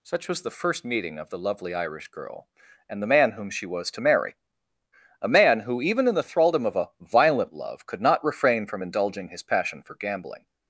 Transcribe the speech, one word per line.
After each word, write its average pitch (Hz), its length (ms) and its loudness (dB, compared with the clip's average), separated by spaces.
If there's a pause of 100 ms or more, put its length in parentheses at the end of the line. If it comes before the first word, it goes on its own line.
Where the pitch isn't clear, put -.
Such - 240 -6
was 175 140 -4
the 117 100 -8
first - 320 -4
meeting 98 340 -4
of 78 120 -12
the 90 100 -8
lovely 90 340 -4
Irish 80 340 -6
girl, - 400 -14 (420)
and 101 120 -6
the 104 60 -4
man 135 240 6
whom 101 180 -10
she - 160 -8
was 87 260 -6
to - 100 -12
marry 123 360 2 (880)
a - 60 -4
man 135 340 6
who, 123 200 -4
even 220 260 0
in 220 80 0
the 156 80 0
thraldom 165 420 2
of 95 100 -2
a 87 140 -2 (120)
violent 113 520 4
love, 64 340 -10
could 95 140 -8
not 143 220 2
refrain 120 440 2
from 98 160 -6
indulging 95 480 -2
his 87 140 -14
passion 90 380 -2
for - 140 -18
gambling. 98 500 -8 (240)